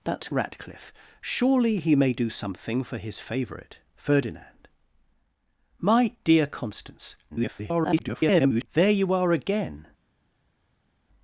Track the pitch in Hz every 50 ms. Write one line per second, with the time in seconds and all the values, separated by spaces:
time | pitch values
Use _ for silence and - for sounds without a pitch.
0 | _ 139 - - - - 147 131 110 - - - - - - - - - - -
1 | - - - _ - - - - 240 262 269 254 240 226 220 190 139 160 151 139
2 | 139 131 120 - 120 113 - - - 101 92 - - - 113 127 131 - 127 110
3 | 98 110 101 - - - 117 135 127 - - - - _ - - _ _ _ _
4 | - - 143 143 135 110 80 76 - - _ _ - _ _ _ _ _ _ _
5 | _ _ _ _ _ _ _ _ _ _ _ _ _ _ _ _ - 190 220 240
6 | 247 220 - _ _ 165 160 160 151 143 - - - 107 - - - - - -
7 | - - - _ _ _ 117 117 117 - - - 107 - 170 170 160 - 160 165
8 | - - - - 160 151 202 170 139 139 110 113 - _ - 151 185 208 214 196
9 | 196 180 185 185 180 175 170 - - - 202 214 180 92 73 73 78 - _ _
10 | _ _ _ _ _ _ _ _ _ _ _ _ _ _ _ _ _ _ _ _
11 | _ _ _ _